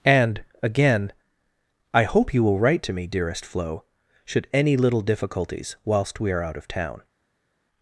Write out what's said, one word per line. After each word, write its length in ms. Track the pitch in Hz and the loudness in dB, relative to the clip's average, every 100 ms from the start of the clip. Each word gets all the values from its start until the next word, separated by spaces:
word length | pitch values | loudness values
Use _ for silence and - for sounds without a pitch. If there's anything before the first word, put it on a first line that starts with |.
And, 380 | 139 139 117 104 - _ | 6 4 4 -2 -10 _
again: 500 | 117 117 143 110 98 _ _ _ _ _ _ _ _ | -4 2 2 2 -2 _ _ _ _ _ _ _ _
"I 120 | 120 | 0
hope 280 | 110 202 247 | 4 2 2
you 100 | 127 | 2
will 160 | 110 98 | 2 4
write 280 | 120 165 | 2 0
to 80 | - | -4
me, 160 | 92 87 | -8 -4
dearest 360 | 95 85 85 | -4 -4 -6
Flo, 400 | - 95 82 80 _ _ _ _ | -8 -6 -6 -8 _ _ _ _
should 220 | - 160 - | -4 -4 0
any 220 | 135 151 | 0 2
little 260 | 131 127 117 | 4 2 2
difficulties 760 | 101 107 101 - 85 82 - - | 0 -2 -2 -4 -6 -8 -10 -10
whilst 340 | - 104 98 - | -2 0 -2 -4
we 140 | 107 | -2
are 100 | 90 | -2
out 140 | 82 73 | -4 -8
of 100 | - | -8
town." 360 | - 80 57 _ _ _ _ _ _ _ _ | -6 -6 -10 _ _ _ _ _ _ _ _